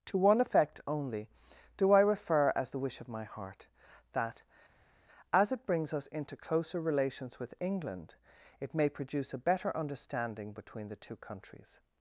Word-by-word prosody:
To 195 - -1
one 205 +5 +7
effect 155 - +3
only 130 -8 -4 0.5
do 195 +1 +5
I 200 - +11
refer 195 -8 +4
as 130 - -1
the 135 - -5
wish 135 -2 -4
of - - -14
my 110 -2 -7
heart 95 -2 -12 0.4
that, 115 0 -3 0.9
as 200 +5 +6
it 260 -1 -4
brings 160 -5 0
us 145 -2 -2
into 150 -2 -7
closer 165 +2 -1
relations 135 -5 -1
with 125 -1 -9
England, 160 - -5 0.5
it - - -8
may 150 -2 +3
produce 140 -1 -5
a 135 - -5
better 180 +8 +1
understanding 120 -8 -3
between 110 0 -12
the 105 - -10
two - - -8
countries. - - -14
145 Hz, 165 wpm, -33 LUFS, 120-175 Hz, 0.9 s, I